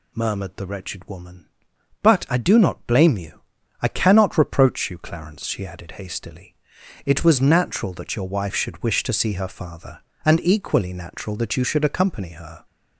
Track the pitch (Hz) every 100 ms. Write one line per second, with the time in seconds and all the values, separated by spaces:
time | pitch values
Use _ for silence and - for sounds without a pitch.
0 | _ 113 113 101 95 - 92 98 - 95
1 | - 92 87 90 _ _ _ _ _ _
2 | 214 202 - 123 117 226 160 - - 120
3 | 165 107 80 - _ _ _ _ 123 -
4 | 180 214 208 - - - 131 - - 87
5 | - 85 78 76 - - 92 85 82 -
6 | 92 - - 82 - _ _ _ - -
7 | - 139 165 135 139 165 - - 98 90
8 | 82 - 95 98 101 - - 85 117 -
9 | - - 113 95 95 - 87 82 - -
10 | _ _ 151 160 170 208 - 127 92 90
11 | 85 - - 104 117 - 127 151 143 -
12 | 190 - 87 80 80 82 _ _ _